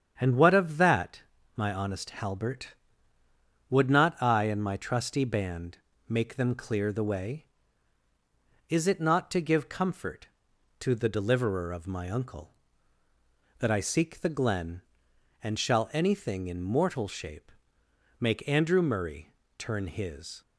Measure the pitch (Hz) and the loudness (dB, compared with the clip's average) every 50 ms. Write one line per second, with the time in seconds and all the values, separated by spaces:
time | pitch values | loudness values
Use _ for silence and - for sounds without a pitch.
0 | _ _ _ - 123 131 123 127 160 175 185 196 185 160 151 147 180 175 143 95 | _ _ _ 0 0 2 6 6 6 8 8 6 2 2 0 4 4 4 4 4
1 | 87 - - - - _ _ _ _ _ _ - 107 104 95 92 98 98 95 92 | 0 -6 -12 -20 -20 _ _ _ _ _ _ 0 0 0 0 0 -2 -4 -4 -6
2 | - - - - 113 98 98 95 113 117 131 131 - - - _ _ _ _ _ | -10 -12 -10 -6 -6 -6 -4 -2 -4 -4 -4 -6 -14 -18 -20 _ _ _ _ _
3 | _ _ _ _ _ _ _ _ _ _ _ _ _ _ 131 135 135 127 139 143 | _ _ _ _ _ _ _ _ _ _ _ _ _ _ 4 4 4 6 6 6
4 | 151 170 - - 127 123 117 107 104 107 107 104 104 101 98 95 - - 123 120 | 4 4 2 0 2 4 4 4 2 2 0 -2 -2 -4 -4 -6 -4 -2 -2 -2
5 | - - - 147 135 123 - 104 98 90 87 85 87 87 - _ _ _ _ _ | -2 -2 -2 -2 -2 0 0 -2 -2 -2 -6 -8 -10 -12 -14 _ _ _ _ _
6 | _ - 113 117 113 113 - - 123 123 123 123 - - 113 101 101 104 101 113 | _ -2 -2 -2 -2 -2 -2 -2 0 0 0 -2 -4 -4 -2 0 0 0 -2 -2
7 | 107 104 101 92 92 107 135 156 _ _ _ _ _ _ _ _ _ _ _ _ | -2 -2 -2 -4 -4 -6 -8 -10 _ _ _ _ _ _ _ _ _ _ _ _
8 | _ _ _ _ _ _ _ _ _ _ _ _ _ _ 160 170 160 190 196 - | _ _ _ _ _ _ _ _ _ _ _ _ _ _ -2 0 2 0 0 2
9 | 160 160 165 180 175 - - 185 160 143 160 156 143 - - - 185 190 160 - | 2 2 2 2 0 -2 -2 -2 2 2 2 2 2 -4 -4 -2 -2 -2 -2 -4
10 | - 87 - - - _ _ _ _ _ _ _ _ _ _ _ - 131 123 107 | -8 -8 -8 -8 -18 _ _ _ _ _ _ _ _ _ _ _ -2 -2 0 2
11 | 120 113 107 107 98 107 127 127 127 107 95 90 87 87 87 87 82 95 95 90 | 0 0 0 0 2 2 2 2 2 0 -2 -2 -4 -4 -6 -8 -6 -6 -6 -6
12 | 87 90 101 127 131 127 - 76 - - _ _ _ _ _ _ _ _ _ _ | -6 -4 -4 -4 -4 -6 -10 -14 -14 -16 _ _ _ _ _ _ _ _ _ _
13 | _ _ _ _ _ _ _ _ _ _ _ _ - 110 110 104 95 - - 160 | _ _ _ _ _ _ _ _ _ _ _ _ 0 0 2 0 0 0 0 0
14 | 170 165 - - - 170 151 139 131 120 98 90 85 82 85 87 _ _ _ _ | 0 -2 -6 -6 -6 -4 -2 0 2 2 2 0 -2 -6 -8 -12 _ _ _ _
15 | _ _ _ _ _ _ _ _ - 110 107 104 - - 123 113 113 - - 151 | _ _ _ _ _ _ _ _ -6 -6 -4 -4 0 2 2 2 2 0 -2 0
16 | 170 190 208 196 - - 98 95 92 90 87 90 90 95 110 143 180 180 - 131 | 0 0 0 -2 -4 -6 -4 -4 -4 -6 -6 -6 -4 0 0 0 0 0 -2 -4
17 | 104 92 - - - 80 76 - _ - - _ _ _ _ _ _ _ _ _ | -6 -6 -8 -10 -12 -12 -12 -14 _ -20 -20 _ _ _ _ _ _ _ _ _
18 | _ _ _ _ 120 117 110 - - - 143 151 165 156 180 185 175 147 117 95 | _ _ _ _ -2 -2 -2 -2 -2 0 2 2 2 4 4 2 4 2 0 0
19 | 87 80 73 76 78 _ _ _ _ _ _ - - - 110 104 98 87 - - | -2 -6 -8 -12 -18 _ _ _ _ _ _ -12 -6 -4 -4 -4 -4 -4 -6 -6
20 | 101 87 76 69 - - - - _ _ _ | -6 -6 -8 -12 -16 -16 -18 -18 _ _ _